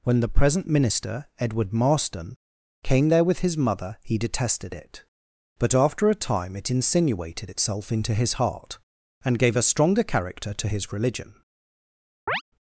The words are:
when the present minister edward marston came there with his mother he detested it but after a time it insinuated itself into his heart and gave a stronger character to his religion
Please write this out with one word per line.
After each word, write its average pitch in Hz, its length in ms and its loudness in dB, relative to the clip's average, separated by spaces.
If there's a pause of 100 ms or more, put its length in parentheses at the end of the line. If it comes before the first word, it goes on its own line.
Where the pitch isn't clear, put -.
when 123 160 2
the 117 160 -2
present 147 300 6
minister 131 600 0 (100)
edward 110 340 -2
marston 113 640 0 (500)
came 139 260 4
there 165 140 6
with 175 160 0
his 175 160 -2
mother 107 480 -2
he 113 140 -2
detested 107 560 -4
it - 300 -18 (560)
but 120 160 0
after 147 340 4
a 214 120 -2
time 92 340 -4
it 98 160 -8
insinuated 113 800 0
itself 101 480 -4
into 110 200 -2
his 117 200 0
heart - 440 -4 (460)
and 123 160 0
gave 120 160 4
a 120 60 2
stronger 190 420 2
character 95 480 -4
to - 160 -4
his 101 260 -4
religion 113 440 -4 (1300)